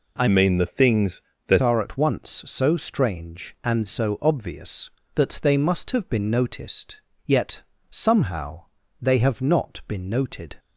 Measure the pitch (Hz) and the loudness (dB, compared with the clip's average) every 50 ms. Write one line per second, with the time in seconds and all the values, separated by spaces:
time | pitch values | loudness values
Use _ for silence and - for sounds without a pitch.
0 | _ _ _ - 123 113 98 95 95 98 90 87 90 - _ - 135 127 113 107 | _ _ _ 0 2 4 6 6 6 4 4 2 0 -2 _ 4 4 4 6 4
1 | 104 92 - - _ _ _ _ _ - 95 90 127 120 120 113 104 - - 131 | 2 0 -2 -6 _ _ _ _ _ 2 4 4 4 4 2 0 -2 -4 -2 0
2 | 147 156 110 67 - - - - - - - - 131 143 170 165 - - - - | 0 0 0 -2 -6 -6 -8 -6 -6 -6 -2 0 2 2 2 0 -2 -4 0 0
3 | 135 113 92 82 85 85 82 - - - - _ - 123 117 113 107 101 - - | 0 0 0 -6 -10 -12 -12 -14 -16 -18 -18 _ -2 0 0 0 0 -2 -2 -2
4 | 113 104 104 - - 156 156 127 101 92 76 - - - - - - - _ _ | -2 -2 -2 0 0 0 0 0 -6 -8 -10 -8 -8 -6 -6 -6 -10 -12 _ _
5 | _ _ _ - 139 - - - - 147 143 139 143 160 180 - - - - 247 | _ _ _ 0 0 0 -2 0 2 2 2 4 2 0 0 -2 -2 -2 -2 -2
6 | 190 _ - 107 101 107 113 120 127 117 - - 131 123 - - - - - - | -2 _ -2 -2 0 0 0 0 0 -2 -4 -10 -10 -10 -10 -10 -10 -12 -18 -20
7 | _ _ _ _ _ - 135 - - - - - _ _ _ _ _ _ - - | _ _ _ _ _ 0 2 2 2 -2 -8 -12 _ _ _ _ _ _ -8 -2
8 | - 220 233 220 143 92 90 80 71 71 80 85 - _ _ _ _ _ _ _ | 2 2 4 4 2 0 -2 -6 -6 -8 -12 -14 -20 _ _ _ _ _ _ _
9 | 117 127 131 120 117 135 131 - 127 143 170 139 - - _ - - - 107 92 | 0 2 2 4 4 2 0 0 0 0 0 0 0 -4 _ -16 -8 -8 -8 -6
10 | 92 95 104 127 135 127 - - 85 78 - - _ _ _ | -4 -4 -2 -2 -2 -4 -8 -12 -12 -14 -16 -20 _ _ _